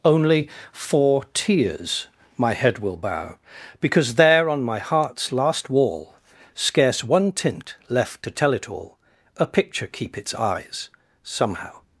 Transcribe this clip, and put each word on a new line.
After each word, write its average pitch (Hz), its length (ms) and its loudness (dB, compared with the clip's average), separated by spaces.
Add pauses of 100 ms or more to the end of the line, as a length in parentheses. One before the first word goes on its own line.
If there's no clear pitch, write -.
Only, 156 460 4 (220)
for 139 640 2
tears 98 720 -2 (300)
my 117 160 2
head 120 260 2
will 98 180 -6
bow, 82 400 -6 (420)
Because 139 360 0
there 160 340 6
on 147 140 -2
my 113 160 -2
heart's - 520 -2
last 135 380 -2
wall, 113 460 0 (400)
Scarce - 480 2
one 185 280 2
tint - 440 -6 (120)
left - 360 -2
to 107 80 -10
tell 143 220 2
it - 160 -6
all, 87 280 -12 (400)
A 165 80 2
picture - 420 -2
keep - 300 -10
its - 160 -10
eyes, - 560 -6 (340)
somehow. - 580 -4 (180)